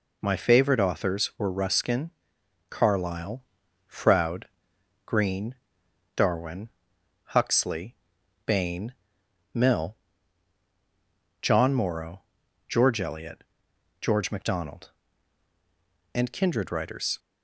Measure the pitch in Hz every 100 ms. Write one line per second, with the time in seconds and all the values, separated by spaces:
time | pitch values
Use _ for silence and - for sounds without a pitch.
0 | _ _ 101 92 - 120 139 123 95 85
1 | 98 98 - _ 101 92 95 - - 120
2 | 165 _ _ _ _ _ _ - 110 98
3 | 87 85 87 127 _ _ _ _ _ -
4 | - 92 82 90 - _ _ _ _ _
5 | - 110 101 95 110 131 _ _ _ _
6 | _ - 98 85 82 90 113 _ _ _
7 | _ _ - 123 - - - 82 101 _
8 | _ _ _ _ - 101 87 87 113 -
9 | _ _ _ _ _ 117 127 98 82 -
10 | _ _ _ _ _ _ _ _ _ _
11 | _ _ _ _ - 113 131 135 95 82
12 | 80 92 _ _ _ _ _ 120 131 117
13 | 82 78 80 82 _ _ _ _ _ _
14 | - 107 101 101 - 92 87 - - _
15 | _ _ _ _ _ _ _ _ _ _
16 | _ 123 123 - 185 131 90 82 80 -
17 | - - _ _